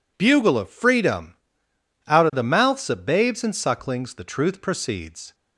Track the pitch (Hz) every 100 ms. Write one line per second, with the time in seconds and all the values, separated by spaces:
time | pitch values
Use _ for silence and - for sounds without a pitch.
0 | _ _ 208 294 220 120 95 - 240 254
1 | 175 95 80 _ _ _ _ _ _ _
2 | - 156 160 135 117 170 262 269 - 107
3 | 90 175 240 233 226 185 143 123 - 127
4 | 123 - - - 160 190 - 180 - 98
5 | 80 - - _ _